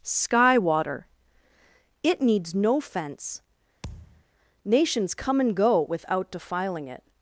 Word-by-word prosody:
Sky 245 +2 +4
water. 155 -7 0 1.0
It 330 -2 +1
needs 205 -8 +1
no 225 +9 +2
fence. 160 - -8 1.2
Nations 235 - +1
come 270 0 -1
and 240 -4 +1
go 205 -3 +3
without 185 +3 -4
defiling 180 -3 -6
it. 125 - -15
195 Hz, 110 wpm, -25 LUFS, 170-245 Hz, 1.2 s, Sky